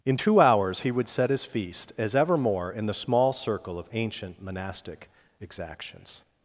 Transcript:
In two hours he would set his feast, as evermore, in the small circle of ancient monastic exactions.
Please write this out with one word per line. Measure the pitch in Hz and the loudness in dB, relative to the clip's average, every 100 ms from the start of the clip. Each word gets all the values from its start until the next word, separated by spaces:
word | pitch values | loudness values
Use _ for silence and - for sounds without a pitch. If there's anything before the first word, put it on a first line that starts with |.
In | 135 | 0
two | 131 214 214 | 0 4 8
hours | 147 107 95 92 | 8 6 2 -2
he | 131 | -2
would | 123 117 | -2 -2
set | - 127 | 0 0
his | 135 | 0
feast, | - 113 90 87 - - | -2 -6 -6 -10 -12 -6
as | 110 | 0
evermore, | 131 160 170 123 95 90 | 2 4 2 2 0 -2
in | 107 104 | -4 -4
the | |
small | 101 - 120 131 | -4 0 2 2
circle | 127 - 101 - 87 | 0 -4 -4 -4 -10
of | 85 | -6
ancient | 113 113 - 95 87 | -4 -4 -6 -12 -12
monastic | 95 92 95 95 - 78 - _ _ _ | -10 -8 -8 -10 -12 -16 -18 _ _ _
exactions. | 87 - 82 73 - - - - _ _ | -14 -12 -12 -12 -16 -16 -20 -20 _ _